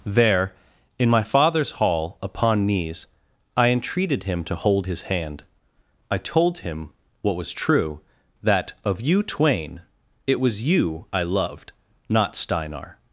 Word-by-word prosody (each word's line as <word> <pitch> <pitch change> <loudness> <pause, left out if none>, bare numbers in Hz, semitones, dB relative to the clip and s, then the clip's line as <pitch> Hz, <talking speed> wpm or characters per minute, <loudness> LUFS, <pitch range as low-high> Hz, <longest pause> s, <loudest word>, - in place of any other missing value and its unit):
There, 100 -4 +3 0.4
in 120 -1 +3
my 115 -2 +5
father's 145 +7 +3
hall, 80 +1 -1
upon 100 +2 +1
knees, 85 -5 -2 0.5
I 120 -1 +6
entreated 130 - 0
him 90 -3 -3
to - - -3
hold 100 -3 +1
his 90 -1 -3
hand. 75 -6 -4 0.7
I 100 - +1
told 165 - +1
him 80 -2 -8 0.3
what - - 0
was - - -4
true: 75 -1 +1 0.4
that, - - +2
of 100 0 -1
you 175 - +3
twain, 115 - 0 0.5
it 135 - +2
was 115 -4 0
you 85 - +1
I 95 -2 +1
loved, 95 +3 -3 0.4
not - - +2
Steinar. 75 -3 -3
100 Hz, 140 wpm, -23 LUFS, 85-125 Hz, 0.7 s, I